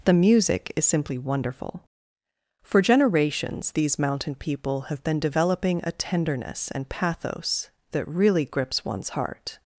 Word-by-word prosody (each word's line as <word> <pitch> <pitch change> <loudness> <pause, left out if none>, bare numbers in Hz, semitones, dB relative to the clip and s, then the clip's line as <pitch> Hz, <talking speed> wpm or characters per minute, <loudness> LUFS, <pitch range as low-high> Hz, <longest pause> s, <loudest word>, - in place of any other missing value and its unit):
The 185 - +6
music 200 +4 +4
is 155 - -1
simply 145 -5 +1
wonderful. 135 +6 -5 0.8
For 200 - +4
generations 190 - +3
these 150 -2 +1
mountain 140 0 -1
people 135 -1 -5
have 145 -3 -6
been 155 -1 0
developing 170 +4 +1
a 165 - -2
tenderness 165 -9 -3
and 135 0 -6
pathos 170 -2 -3 0.2
that - - -3
really 175 0 +3
grips 130 0 -2
one's - - -5
heart. - - -6
155 Hz, 135 wpm, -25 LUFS, 140-180 Hz, 0.8 s, The